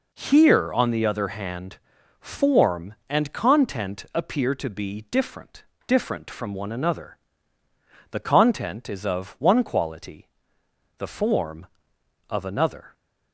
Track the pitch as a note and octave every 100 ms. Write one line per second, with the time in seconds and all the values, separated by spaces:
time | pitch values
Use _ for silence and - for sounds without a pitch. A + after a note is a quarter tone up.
0 | _ - - D4 D#4+ A#2 E2 G2+ A#2+ A2+
1 | A2 G#2 G2 A2 F#2+ F2+ F#2 - _ _
2 | _ _ - - C#4+ C4 A2 E2+ F2+ -
3 | _ D3 D3 - A#3 D4+ C4+ B2 G2 G2
4 | - - - D3 B2+ C#3 B2+ G2+ G2+ G#2
5 | G#2+ B3+ C4 - - - _ _ - B3+
6 | - E2 D#2+ - A2 G2 G2+ A#2 D#3+ G#2
7 | D2+ - _ _ _ _ _ _ _ _
8 | _ G#2+ - D3 A#3+ - F#2+ G2+ - G2
9 | G2+ F#2 F#2+ - D3+ A#3+ - G2 E2 D#2+
10 | - D#2+ _ _ _ _ _ _ _ _
11 | F#2+ - A3 D#3+ D#2+ D#2 F2 _ _ _
12 | _ _ _ G#2 F#2 G#2 D#3 D2 - _
13 | _ _ _